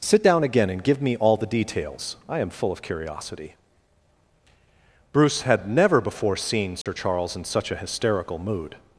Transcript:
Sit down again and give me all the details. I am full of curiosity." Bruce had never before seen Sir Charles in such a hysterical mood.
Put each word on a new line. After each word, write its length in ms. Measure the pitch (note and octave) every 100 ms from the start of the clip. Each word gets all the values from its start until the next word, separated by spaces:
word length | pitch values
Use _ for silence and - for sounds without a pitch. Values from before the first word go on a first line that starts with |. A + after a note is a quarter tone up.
Sit 240 | - G#3+
down 200 | G#3 E3+
again 280 | C#3+ A#2+ G2
and 120 | F#2
give 180 | A2 C#3
me 160 | C#3
all 220 | A#2 A2 G#2+
the 80 | A2
details. 680 | A#2 G#2 G2 D2 C#2 - - -
I 100 | D#3+
am 100 | F#2+
full 220 | - A2
of 100 | E2+
curiosity." 720 | - E2+ D#2+ D2 - D#2+ D#2 _ _ _ _ _ _ _ _ _ _ _ _ _ _ _ _
Bruce 300 | C#3+ D3+ -
had 260 | B2+ A2 F#2+
never 320 | B2+ G3 D3
before 360 | G2+ - G#2+ F#2
seen 400 | - A2+ F#2+ F2+
Sir 160 | -
Charles 460 | F2+ G2+ F2+ F2 F#2
in 80 |
such 260 | E2+ A2 -
a 60 | F2
hysterical 600 | F#2+ - A#2 G2 E2+ E2
mood. 400 | F#2+ G2 D2+ - _